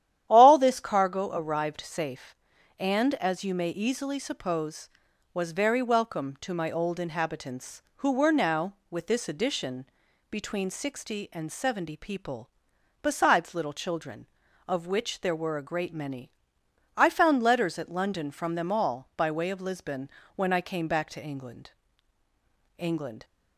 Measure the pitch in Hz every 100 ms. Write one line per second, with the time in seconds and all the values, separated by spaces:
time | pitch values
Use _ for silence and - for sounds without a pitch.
0 | _ _ _ 220 262 302 262 - - 202
1 | 190 190 196 175 156 151 151 151 - -
2 | 147 135 - _ _ _ _ - 190 202
3 | 262 277 190 185 196 180 170 180 226 262
4 | 277 277 - 277 190 165 156 - - _
5 | _ _ _ 175 170 160 214 247 240 233
6 | 226 175 139 139 - 175 160 165 170 175
7 | 170 165 160 156 139 127 - - _ _
8 | 277 254 302 302 175 156 180 - _ 170
9 | - 233 - 151 247 - 131 127 131 _
10 | _ _ _ 214 - 208 190 - 285 -
11 | - 208 202 170 156 - 262 214 160 156
12 | - 196 - 123 117 _ _ _ _ _
13 | 294 - 311 196 170 170 151 147 - 165
14 | 143 117 120 _ _ _ - 180 170 196
15 | 240 - 190 160 160 151 139 175 180 160
16 | 143 127 131 _ _ _ _ _ _ -
17 | 302 - 330 269 226 240 185 160 - 175
18 | 196 180 147 - 170 170 170 214 170 123
19 | - - 160 156 180 190 185 185 - 135
20 | 135 - - - 185 180 - 185 160 165
21 | 156 - 151 139 127 - - _ _ _
22 | _ _ _ _ _ _ _ - 170 165
23 | 139 110 - _ _